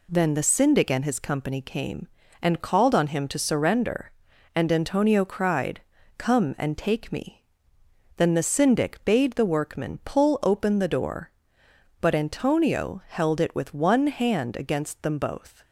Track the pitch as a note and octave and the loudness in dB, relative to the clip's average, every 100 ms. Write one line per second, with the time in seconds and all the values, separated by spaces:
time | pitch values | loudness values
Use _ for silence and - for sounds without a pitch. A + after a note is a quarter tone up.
0 | - F3 D#3+ D3 - - C#4+ C4 D3+ C3 | -2 0 2 2 0 4 4 4 2 0
1 | D3 - - C#3 C3+ C3+ C3+ D3 C3+ - | -2 -6 -4 -4 -4 -8 -8 -8 -6 -8
2 | - _ _ - F3 E3+ - B3 F4+ G3 | -12 _ _ -4 -2 -2 0 2 4 2
3 | D3+ D3 C#3 D3+ - D3+ D#3+ A#3 A3+ - | 0 -4 -6 -6 -4 0 2 0 -2 -6
4 | - - _ _ _ E3 E3 E3 D#3+ F#3+ | -12 -20 _ _ _ -2 2 0 0 0
5 | G#3+ G#3 F#3+ - F#3 D#3 B2 - _ _ | 4 4 0 -2 -2 0 -2 -8 _ _
6 | - - - B3 D3 - D3+ D3+ - A3+ | -20 -8 0 2 0 -2 -4 -4 -4 -4
7 | - - - _ _ _ _ _ _ _ | -4 -10 -10 _ _ _ _ _ _ _
8 | _ - E3+ E3+ D#3+ - C#4 G3+ F#2+ - | _ 0 2 2 0 2 4 4 0 -2
9 | - A3+ C#4 A#3+ G#3+ D#3 D3 - B2+ - | 0 2 2 0 0 0 -2 -8 -10 -10
10 | - C#4 D4 D4 F#3 G3+ G#3 G#3 F3+ C3+ | -2 2 2 2 0 2 0 0 0 -2
11 | D2+ - - _ _ _ _ _ _ _ | -4 -8 -12 _ _ _ _ _ _ _
12 | E3+ D#3+ D3+ - B3+ D#4+ D4+ A#2+ D2 F#3+ | 0 0 -2 -2 0 2 2 0 -4 -10
13 | - - D#3 D#3 E3 - C#3 C#3+ E3 B3 | -12 -2 -2 0 -2 -2 -8 -2 2 2
14 | D4 - A#3+ F#3+ A#2+ - C#3 D3 D3+ - | 0 -2 -2 -2 -4 -8 -4 -4 -4 -6
15 | D#3 D3 C3+ - - _ _ | -6 -4 -4 -6 -14 _ _